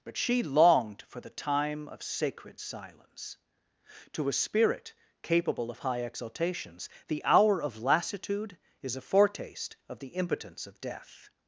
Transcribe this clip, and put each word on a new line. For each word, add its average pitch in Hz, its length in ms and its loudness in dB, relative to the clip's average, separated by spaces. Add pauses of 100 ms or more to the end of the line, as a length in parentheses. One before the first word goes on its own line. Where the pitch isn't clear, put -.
But - 140 -10
she 240 240 2
longed 147 680 4
for - 140 -10
the 113 80 -14
time 147 580 -2
of - 140 -12
sacred - 600 -6
silence. - 800 -14 (760)
To 143 160 -2
a 131 40 0
spirit - 600 0 (300)
capable 156 480 0
of 113 80 -14
high 123 220 -2
exaltations, - 880 -6 (180)
the 151 180 -4
hour 185 360 6
of 113 200 -6
lassitude 190 760 0 (240)
is 117 140 -6
a 131 60 -8
foretaste - 760 2 (120)
of 123 100 -8
the 131 100 -10
impotence 165 580 -6
of 101 140 -20
death. - 480 -12 (180)